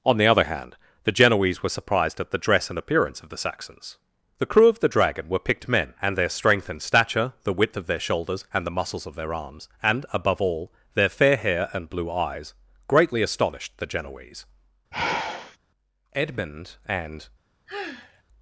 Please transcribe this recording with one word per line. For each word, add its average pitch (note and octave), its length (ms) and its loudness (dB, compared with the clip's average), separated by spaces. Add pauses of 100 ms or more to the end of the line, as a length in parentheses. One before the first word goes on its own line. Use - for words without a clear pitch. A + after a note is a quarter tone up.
On B2+ 120 6
the G#2+ 100 4
other G2+ 180 6
hand, C#2 300 -10 (280)
the A2 80 0
Genoese G2 500 4
were - 160 -4
surprised E2+ 420 0
at F#2 120 -6
the G2 60 -4
dress G2 320 2
and F2 100 -6
appearance A#2 420 -2
of D2+ 80 -20
the - 80 -14
Saxons. - 600 -12 (420)
The C3 80 0
crew A3 200 8
of A3 120 4
the D3+ 100 2
Dragon D#2+ 400 2
were F#2 100 0
picked - 280 -4
men, G2 340 0
and G2 160 -2
their F2+ 120 0
strength G2+ 400 0
and D#2 120 -10
stature, A#2 520 0 (100)
the G2+ 100 -2
width G2 240 0
of F#2 120 -8
their E2 120 -2
shoulders, F2+ 540 -2
and F#2 120 -2
the F2 60 -4
muscles F2 340 -6
of D2+ 100 -12
their D#2+ 180 -6
arms, D2+ 340 -10 (160)
and, A2+ 300 0
above F#2+ 280 0
all, F2+ 300 -2 (240)
their G2+ 140 4
fair C#3 260 4
hair F2+ 380 0
and E2+ 160 -8
blue F2 200 -4
eyes, D#2 440 -4 (340)
greatly C#3+ 340 2
astonished - 560 -2
the E2+ 100 -6
Genoese. C2+ 580 -10 (1700)
Edmund G#2 640 -6 (100)
and D#2+ 440 -8 (1120)